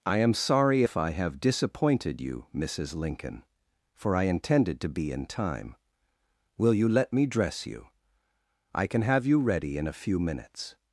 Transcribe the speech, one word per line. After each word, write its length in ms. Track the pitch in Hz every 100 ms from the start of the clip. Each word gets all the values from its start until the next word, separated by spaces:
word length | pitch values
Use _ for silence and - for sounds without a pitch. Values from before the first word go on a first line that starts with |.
"I 120 | - 104
am 160 | 113
sorry 500 | 110 - 139 139 135
if 140 | 117
I 160 | 87 80
have 300 | 85 87 69
disappointed 800 | 127 - 123 - 151 131 82 62
you, 260 | 65 62 -
Missus 400 | 69 78 - 73
Lincoln, 500 | 80 78 69 62 57 _ _ _ _ _
for 220 | _ 107
I 80 | 92
intended 560 | 95 87 - 147 98 67
to 80 | 82
be 220 | 69 76
in 160 | 67 73
time. 480 | - 98 62 55 - _ _ _ _ _ _ _ -
Will 160 | 113
you 140 | 107 113
let 260 | 113 -
me 140 | 123 143
dress 400 | 113 87 - -
you? 220 | 55 - _ _ _ _ _ _ _ _
I 140 | - 98
can 140 | 120
have 240 | 110 135
you 160 | 127 151
ready 360 | 123 87 73 71
in 100 | 78
a 120 | -
few 200 | - 92
minutes." 580 | 85 69 - - - - _